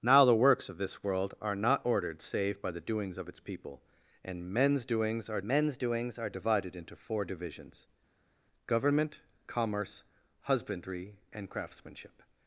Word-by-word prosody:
Now 135 +3 +10
the 120 -2 +8
works 130 +3 +6
of - - -11
this 95 - -4
world 95 -1 -1
are 105 -1 -1
not 120 +8 +3
ordered 90 -9 0
save 100 0 -1
by 95 - -3
the 85 0 -8
doings 105 -5 -3
of - - -7
its - - -13
people, 70 - -10 0.4
and 90 -1 -7
men's 135 +4 +4
doings 115 -2 -1
are 110 - -1
men's 145 +3 +3
doings 120 -1 -2
are 115 - -3
divided 100 -5 0
into 85 -1 -11
four 105 -2 -3
divisions, 90 -3 -9 0.8
government, 145 +6 +2 0.3
commerce, 105 -4 -2 0.4
husbandry 100 -6 -2 0.2
and 100 -3 -8
craftsmanship. - - -10
110 Hz, 155 wpm, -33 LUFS, 95-120 Hz, 0.8 s, Now